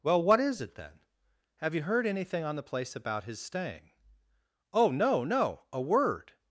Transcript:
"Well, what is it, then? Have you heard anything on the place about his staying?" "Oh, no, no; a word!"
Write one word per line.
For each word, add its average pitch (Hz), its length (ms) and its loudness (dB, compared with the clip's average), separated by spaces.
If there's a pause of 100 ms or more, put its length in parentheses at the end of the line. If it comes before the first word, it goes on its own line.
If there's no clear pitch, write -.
"Well, 170 180 4
what 208 180 6
is 262 220 -2
it, 110 140 -10
then? 76 260 -16 (560)
Have 160 180 -4
you 160 80 -2
heard 220 240 0
anything 190 360 -4
on 151 120 -4
the 143 80 -6
place 127 320 -6
about 107 300 -6
his 113 140 -10
staying?" 95 520 -10 (840)
"Oh, 220 160 6
no, 180 340 2
no; 165 380 0 (100)
a 131 100 -4
word!" 190 520 0 (160)